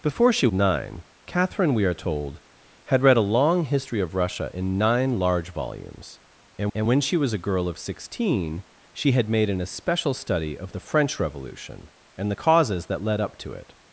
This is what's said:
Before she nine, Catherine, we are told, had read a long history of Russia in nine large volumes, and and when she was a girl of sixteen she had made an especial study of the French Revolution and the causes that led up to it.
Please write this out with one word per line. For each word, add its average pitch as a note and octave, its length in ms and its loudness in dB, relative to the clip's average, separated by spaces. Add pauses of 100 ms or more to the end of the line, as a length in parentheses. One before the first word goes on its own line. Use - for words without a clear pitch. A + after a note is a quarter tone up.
Before A#3 320 4
she - 180 4
nine, E2+ 540 0 (220)
Catherine, F3+ 460 0
we G#2+ 120 4
are F2+ 100 2
told, D2 460 -4 (460)
had C3 160 2
read C3 140 8
a G#2 140 4
long D#3 320 4
history C3 380 -2
of F2 140 -2
Russia F2+ 380 -2
in F#2+ 240 -2
nine A#2+ 400 2
large F2+ 360 0
volumes, G#1 680 -10 (400)
and G#2 160 -2
and G#2+ 140 0
when C3 120 4
she C#3+ 160 0
was C#3+ 160 2
a F#2 160 -4
girl F#2 200 2
of E2 100 -4
sixteen F#2+ 880 -4 (300)
she - 180 0
had A#2 180 2
made A2 180 2
an F#2+ 140 0
especial - 500 -4
study D#2+ 460 -2
of F#2 140 -10
the F#2+ 80 -8
French - 400 0
Revolution C#2+ 720 -8 (260)
and G2+ 140 -2
the G2+ 140 -4
causes C3 420 2
that F2 180 -4
led G#2+ 160 0
up - 200 -4
to - 120 -10
it. G1+ 240 -14 (180)